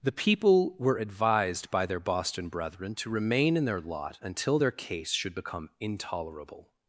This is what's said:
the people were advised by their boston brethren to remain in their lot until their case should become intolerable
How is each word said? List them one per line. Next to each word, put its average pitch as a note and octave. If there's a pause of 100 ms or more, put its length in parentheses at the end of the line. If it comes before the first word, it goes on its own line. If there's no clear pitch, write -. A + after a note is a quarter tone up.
the C3+
people G3
were B2+
advised G#2+
by F#2
their F2+
boston F2+
brethren E2+
to -
remain A#2+
in D#3
their G#2
lot D#2
until C3
their C#3+
case -
should F2+
become E2+
intolerable E2 (160)